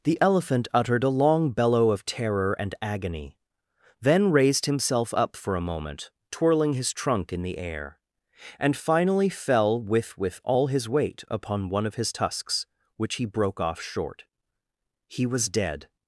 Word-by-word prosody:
The 160 +2 +1
elephant 155 -11 +3
uttered 120 +1 +2
a 135 0 +2
long 155 +2 +4
bellow 120 -1 +4
of 100 -2 -3
terror 100 -4 -1
and 100 -2 -5
agony, 95 -9 -6 0.6
then 180 - +5
raised 140 -2 +5
himself 130 -4 0
up - - 0
for 100 - -4
a 85 -1 -4
moment, 75 -3 -8 0.2
twirling 155 -2 +3
his 130 -2 -1
trunk 120 -10 -2
in 90 -1 -5
the 90 0 -7
air, 80 -5 -9 0.6
and 140 0 +1
finally 185 +7 +2
fell 115 - +2
with 115 +1 -2
with 95 -2 -5
all 130 +3 +2
his 135 -5 -2
weight 150 +4 -1
upon 100 -3 -5
one 100 +3 -1
of 110 -1 -5
his 115 -3 -2
tusks, - - -2 0.3
which 110 - -3
he 125 - -3
broke 105 -2 -2
off 80 -1 -3
short. - - -7 0.8
He 125 - -3
was 125 -2 +1
dead. - - -3
115 Hz, 165 wpm, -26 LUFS, 100-140 Hz, 0.8 s, then